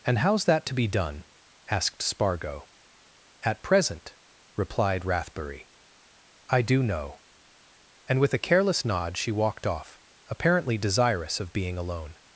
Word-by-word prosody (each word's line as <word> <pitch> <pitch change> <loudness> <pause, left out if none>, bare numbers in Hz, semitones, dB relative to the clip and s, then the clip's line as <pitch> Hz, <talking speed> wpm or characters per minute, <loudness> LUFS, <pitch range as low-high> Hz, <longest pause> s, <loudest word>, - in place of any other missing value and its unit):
"And 125 -1 +3
how's 205 +2 +3
that 160 -2 +4
to 135 - -3
be 125 -3 +1
done?" 80 -7 -3 0.4
asked - - 0
Spargo. - - -2 0.8
"At - - -1
present," - - +2 0.4
replied 95 -2 -1
Rathbury, 80 -5 -5 0.8
"I 130 -1 +5
do 130 +3 +3
know." 80 - -4 0.9
And 130 0 +2
with 140 0 +3
a - - +2
careless 185 +1 +4
nod, 90 -6 -2
she 115 - -1
walked 110 0 -1
off, - - -6 0.3
apparently 170 -9 +2
desirous 105 -4 +1
of 95 -5 -8
being 90 -3 -3
alone. 85 -3 -8
105 Hz, 135 wpm, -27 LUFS, 90-130 Hz, 0.9 s, I